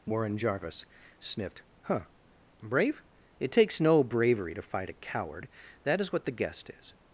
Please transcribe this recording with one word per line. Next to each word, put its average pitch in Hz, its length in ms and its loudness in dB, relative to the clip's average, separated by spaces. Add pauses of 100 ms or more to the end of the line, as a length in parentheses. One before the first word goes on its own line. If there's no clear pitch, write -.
Warren 110 320 0
Jarvis 98 480 -2 (360)
sniffed. - 420 -8 (200)
"Huh! 135 240 -2 (580)
Brave? 147 400 0 (360)
It 135 120 -4
takes - 280 4
no 156 240 6
bravery 113 520 2
to 98 80 -8
fight 92 260 -6
a - 80 -16
coward 85 500 -6 (360)
that 165 180 0
is 190 100 -4
what 170 140 -2
the 135 80 -4
guest 104 380 -4
is. - 240 -20 (200)